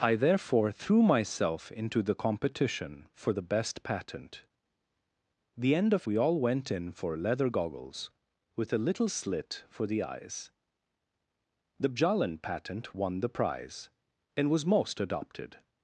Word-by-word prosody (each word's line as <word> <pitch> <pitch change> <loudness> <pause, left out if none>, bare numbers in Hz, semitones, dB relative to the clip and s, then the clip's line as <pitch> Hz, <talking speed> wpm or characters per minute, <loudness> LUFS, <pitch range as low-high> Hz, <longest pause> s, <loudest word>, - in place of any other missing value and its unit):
I 115 -1 +6
therefore 115 - +4
threw 215 - +5
myself 105 - +2
into 115 +1 -1
the 105 0 0
competition 80 -9 -2
for 110 - -1
the 100 -1 -4
best 105 +5 -2
patent. - - -7 1.1
The 130 +4 +3
end 210 +6 +4
of 190 - +1
we 105 0 0
all 160 +8 +4
went 130 +2 0
in 90 -3 -4
for 80 - -4
leather 125 - +1
goggles, 70 - -5 0.4
with 115 -1 -4
a - - +3
little 195 - +1
slit - - -4
for 110 - -5
the 110 +1 -1
eyes. - - -8 1.3
The 140 - +3
Bjaaland 130 - +1
patent 105 +6 -7
won 95 -1 -3
the 120 - 0
prize, - - -4 0.5
and 145 +1 +3
was 160 0 +2
most 210 +2 +3
adopted. - - -6
115 Hz, 145 wpm, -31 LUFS, 100-145 Hz, 1.3 s, I